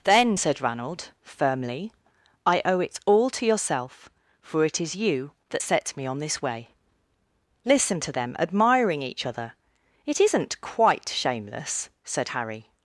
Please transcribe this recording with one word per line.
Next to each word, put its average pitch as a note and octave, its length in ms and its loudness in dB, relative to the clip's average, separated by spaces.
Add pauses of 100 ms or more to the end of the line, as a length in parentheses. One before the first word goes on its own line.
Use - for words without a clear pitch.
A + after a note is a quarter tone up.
"Then," A3 340 6
said D3 260 0
Ranald, B2 480 -4 (120)
firmly, C3 680 -4 (540)
"I F3 180 4
owe F#3 160 2
it - 260 -4
all A3 260 6
to - 140 -4
yourself, D#3 640 -2 (320)
for D#3 220 0
it D#3 160 0
is E3 160 -6
you D3+ 360 -2 (180)
that - 140 -4
set - 360 -2
me C3+ 80 -6
on C3 140 -4
this D3+ 220 -6
way." A#2+ 280 -6 (960)
"Listen B3 360 2
to C#3+ 120 -6
them A#2+ 260 -4
admiring G3+ 640 2
each - 240 -8
other! A#2 300 -8 (500)
It D4 160 -2
isn't D#4+ 400 2
quite - 480 2
shameless," - 800 -6 (160)
said - 240 -4
Harry. A2 420 -6 (140)